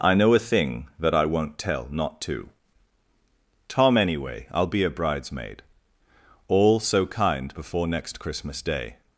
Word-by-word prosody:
I 95 - +6
know 105 +4 +7
a 115 - +7
thing 70 - -1
that - - +1
I 75 - +4
won't 75 -1 -3
tell 65 - -3
not 75 +1 -4
to - - -6 1.2
Tom 130 -2 +5
anyway, 80 - -1
I'll 85 +3 +1
be 95 +3 0
a - - +2
bridesmaid 75 -6 -5 0.9
all 105 +4 +5
so 110 -3 +2
kind 65 -6 -1
before 85 -1 -4
next 85 -1 -4
Christmas - - -7
day. - - -5
85 Hz, 150 wpm, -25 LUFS, 75-105 Hz, 1.2 s, know